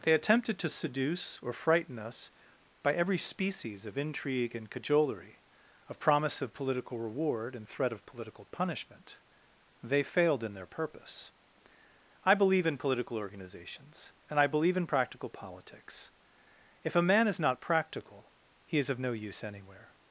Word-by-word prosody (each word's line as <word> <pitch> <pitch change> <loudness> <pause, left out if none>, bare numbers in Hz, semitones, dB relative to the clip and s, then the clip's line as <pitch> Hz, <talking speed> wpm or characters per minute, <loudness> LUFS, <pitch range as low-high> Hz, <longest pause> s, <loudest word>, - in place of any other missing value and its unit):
They 160 - +6
attempted 215 +6 +4
to 170 -5 0
seduce 145 +3 -2
or 120 - -5
frighten 160 -4 +2
us 115 +3 -6 0.5
by 145 - +3
every 175 +3 +2
species 170 - 0
of - - -10
intrigue 135 -5 -2
and 110 -2 -8
cajolery, 145 - 0 0.4
of - - -11
promise 150 0 +4
of 130 -5 -4
political 130 -3 -3
reward 120 +1 -3
and 110 -3 -11
threat 125 0 -1
of 105 - -13
political - - -12
punishment. - - -5 0.6
They 140 +4 +3
failed 150 -3 +3
in 110 -2 -5
their 95 -2 -11
purpose. 160 - -7 0.9
I 190 - +8
believe 190 -3 +5
in 160 -4 +1
political 130 -3 -1
organizations, 100 - -9 0.2
and 150 - +1
I 145 - +8
believe 160 +6 +3
in 175 -2 0
practical 130 -5 0
politics. - - -9 0.7
If - - -3
a 175 - +7
man 205 +6 +6
is 200 - +1
not 130 -5 +2
practical, 160 -2 -2 0.3
he 155 - +1
is 140 - +2
of 135 -2 -1
no 130 -1 -1
use 105 -3 -4
anywhere. 100 -2 -12
140 Hz, 155 wpm, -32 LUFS, 115-160 Hz, 0.9 s, I